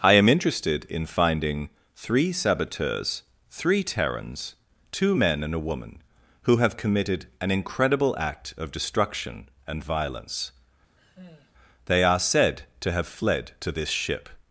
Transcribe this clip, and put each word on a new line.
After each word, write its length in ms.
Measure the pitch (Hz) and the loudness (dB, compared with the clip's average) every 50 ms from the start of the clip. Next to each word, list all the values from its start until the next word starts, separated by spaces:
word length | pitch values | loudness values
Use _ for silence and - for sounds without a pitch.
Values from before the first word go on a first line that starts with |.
| - | 8
I 100 | 95 101 | 8 8
am 140 | 101 101 | 8 8
interested 580 | 110 139 180 - 170 - - - 87 78 - - - | 8 6 6 2 0 -2 0 -2 -2 -2 -2 -4 -6
in 160 | 85 80 80 | -6 -6 -6
finding 640 | 80 - - 87 82 82 80 78 76 73 73 73 - _ _ _ _ _ | -4 2 2 4 4 4 2 0 -2 -2 -4 -6 -8 _ _ _ _ _
three 360 | - - - 113 131 160 185 | -16 -4 0 2 2 2 0
saboteurs, 880 | 175 - - 107 92 - 82 - - - 78 65 55 50 50 - - - _ _ _ _ _ _ | -2 -2 0 0 2 0 0 -6 -4 -4 -2 -2 -2 -2 -4 -6 -6 -8 _ _ _ _ _ _
three 320 | - - - 165 196 208 180 | -16 -4 0 0 0 0 0
Terrans, 720 | - - 110 82 67 62 57 53 60 64 - - - - _ _ _ _ _ _ _ | -4 -2 -2 -2 -2 -2 -4 -8 -10 -12 -12 -12 -14 -16 _ _ _ _ _ _ _
two 240 | - - 190 202 196 | -4 -2 0 2 2
men 300 | 165 107 85 76 73 76 | 4 2 2 2 0 -2
and 100 | 76 82 | -2 -4
a 120 | 82 78 | -4 -4
woman, 360 | 80 78 64 57 57 - - _ _ _ _ _ _ _ _ _ | -4 -6 -6 -8 -14 -18 -20 _ _ _ _ _ _ _ _ _
who 140 | - 120 | 2 4
have 200 | 117 120 107 - | 4 4 0 0
committed 480 | - - 110 101 101 98 104 95 87 - - _ _ | -2 -2 0 2 2 2 0 -2 -4 -6 -14 _ _
an 100 | - 98 | -2 0
incredible 640 | 95 95 92 - - - 131 135 143 139 143 131 - | 0 -2 -2 -4 -2 0 2 2 2 2 2 0 0
act 360 | - - 76 - - - - - | -2 -4 -6 -6 -8 -16 -16 -10
of 140 | - 82 - | -10 -10 -8
destruction 760 | - - - - - 110 101 - - - - 65 57 53 53 - _ _ _ | -6 -8 -8 -2 0 0 0 0 -2 -10 -10 -10 -12 -14 -18 -20 _ _ _
and 160 | - 78 80 64 | -8 -8 -6 -4
violence. 720 | 71 80 78 78 71 62 57 53 - - - - - _ _ _ _ _ _ _ _ _ _ _ _ _ 185 185 175 160 147 _ _ _ _ _ _ _ _ _ | -2 -2 -2 -2 -2 -4 -8 -12 -10 -8 -8 -8 -10 _ _ _ _ _ _ _ _ _ _ _ _ _ -20 -20 -20 -20 -20 _ _ _ _ _ _ _ _ _
They 160 | - 90 - - | 2 4 6 6
are 160 | 90 - 104 | 6 4 4
said 440 | - - - 151 131 82 69 - - _ _ - | 2 0 2 4 4 2 0 -4 -14 _ _ -6
to 100 | - 95 | -4 -2
have 160 | 85 87 82 | -2 -2 -4
fled 460 | - - - 107 107 85 65 60 - - _ | -4 -6 -2 0 0 0 0 -2 -8 -16 _
to 100 | - 87 | -8 -6
this 200 | 76 78 76 - | -4 -4 -4 -2
ship." 380 | - - - - 73 - - - - - _ _ | -4 -4 -2 -4 -4 -6 -6 -16 -20 -20 _ _